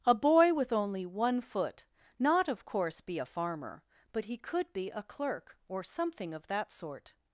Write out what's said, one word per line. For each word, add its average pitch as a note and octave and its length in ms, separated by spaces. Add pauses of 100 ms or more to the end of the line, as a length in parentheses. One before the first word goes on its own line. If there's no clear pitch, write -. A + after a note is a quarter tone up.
A A#3+ 100
boy E4 380
with C#4 200
only G3+ 320
one A#3 360
foot F3+ 440 (360)
not, E4+ 260
of B3 180
course, F3 360
be F3 160
a C3 80
farmer, D#3 600 (260)
but A3 140
he A3+ 120
could F4 360
be F#3+ 180
a G3+ 120
clerk - 540 (100)
or F#3+ 160
something D#4+ 500
of D#3 140
that G3+ 260
sort. - 440 (200)